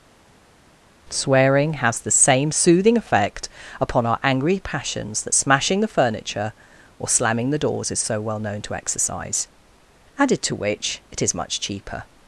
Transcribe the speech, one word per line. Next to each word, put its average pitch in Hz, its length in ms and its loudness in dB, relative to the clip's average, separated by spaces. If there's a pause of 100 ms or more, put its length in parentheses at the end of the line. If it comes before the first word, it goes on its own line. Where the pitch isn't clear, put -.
(1080)
Swearing 139 640 2
has 120 260 0
the - 120 -4
same 143 400 4
soothing 196 460 6
effect 104 500 0 (320)
upon 127 260 2
our 117 180 2
angry 139 360 0
passions 113 640 -6
that - 120 -2
smashing 139 460 2
the 214 80 0
furniture 107 640 -2 (460)
or - 100 -8
slamming 117 420 0
the 151 100 0
doors 113 320 -2
is 92 80 -4
so 110 200 -2
well 107 200 -4
known 104 220 -6
to - 120 -8
exercise; - 720 -4 (720)
added 262 240 2
to - 140 -2
which - 560 -4
it - 100 -4
is 110 120 0
much - 260 -6
cheaper. - 440 -8 (240)